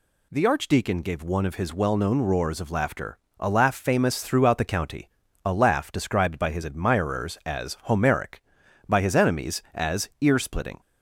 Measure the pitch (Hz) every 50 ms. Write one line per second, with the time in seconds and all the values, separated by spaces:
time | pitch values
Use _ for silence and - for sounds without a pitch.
0 | _ _ _ _ _ _ - 135 175 226 285 285 - _ 151 131 101 - 92 87
1 | 78 95 87 76 82 85 90 95 98 92 85 - 98 78 80 90 104 104 107 104
2 | 101 98 117 143 127 95 92 90 85 80 80 76 87 76 82 80 73 71 - -
3 | 60 53 - _ _ _ _ _ - 101 98 110 123 135 - - - 139 127 127
4 | 127 127 - - - - - 131 131 123 120 - 113 - - 90 78 - - 64
5 | - _ _ _ _ _ _ _ _ 98 90 95 120 117 85 69 - - - 90
6 | - - - 104 92 87 78 76 - 80 78 87 80 76 69 80 87 113 127 107
7 | 82 71 65 64 - 85 - - _ - 73 64 60 67 - - - - 117 98
8 | 107 135 110 73 - - - - _ _ _ _ _ _ _ _ _ - 104 101
9 | 92 98 85 160 208 117 87 76 60 73 - - _ _ - - 80 78 85 98
10 | - - _ _ - 139 139 127 - - - - - - - - _ _ _ _